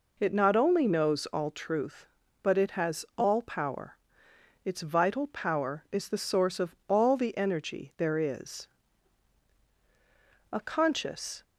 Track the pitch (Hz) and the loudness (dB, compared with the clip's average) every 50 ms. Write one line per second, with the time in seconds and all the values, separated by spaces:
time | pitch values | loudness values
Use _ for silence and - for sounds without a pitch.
0 | _ _ _ _ 208 185 180 208 202 196 202 220 262 339 359 339 285 220 170 160 | _ _ _ _ -2 0 2 4 4 4 6 6 4 4 4 4 4 4 4 4
1 | 151 151 151 143 - - - 151 151 151 - - - - 160 156 127 147 - - | 4 2 2 0 -4 -4 -4 -4 -4 -4 -6 -10 -6 -4 -2 -2 -2 -4 -8 -18
2 | - _ _ _ _ _ _ _ - 196 185 190 196 196 - 196 170 170 160 - | -20 _ _ _ _ _ _ _ 0 2 4 4 2 0 0 -2 -2 -2 -2 -6
3 | - _ _ - 240 - 208 240 240 - - 180 147 139 127 - - - - _ | -10 _ _ 0 2 4 2 2 0 -4 -6 -4 -4 -4 -4 -6 -10 -12 -16 _
4 | _ _ _ _ _ - - _ _ _ _ _ _ 190 180 - 170 151 156 165 | _ _ _ _ _ -20 -20 _ _ _ _ _ _ -8 -6 -6 -8 0 2 4
5 | 170 190 - 269 285 285 - - - 180 160 147 135 127 143 160 _ _ - 202 | 4 4 2 -2 -6 -6 -8 -6 -4 -2 -2 0 -2 -4 -6 -8 _ _ -6 -6
6 | - - - 208 - - - 190 185 185 - - 180 175 - _ _ - 196 208 | -4 -4 -6 -6 -4 0 2 2 2 2 0 -2 -6 -6 -6 _ _ 0 2 4
7 | 226 254 269 247 254 226 - - 196 196 180 156 - - - - - 135 _ - | 4 4 4 2 0 -4 -2 -2 -2 0 -2 -2 -4 -8 -10 -10 -12 -14 _ -2
8 | 165 156 156 160 156 143 123 - - - - - - _ _ _ _ _ _ _ | -2 0 0 0 0 -2 -2 -6 -10 -12 -14 -14 -16 _ _ _ _ _ _ _
9 | _ _ _ _ _ _ _ _ _ _ _ _ _ _ _ _ _ _ _ _ | _ _ _ _ _ _ _ _ _ _ _ _ _ _ _ _ _ _ _ _
10 | _ _ _ _ _ _ _ _ _ _ - 214 - - - 311 320 320 294 - | _ _ _ _ _ _ _ _ _ _ -8 -8 -6 -4 0 2 2 2 2 0
11 | - - - - - - - - _ _ _ | -6 -8 -8 -8 -10 -12 -12 -14 _ _ _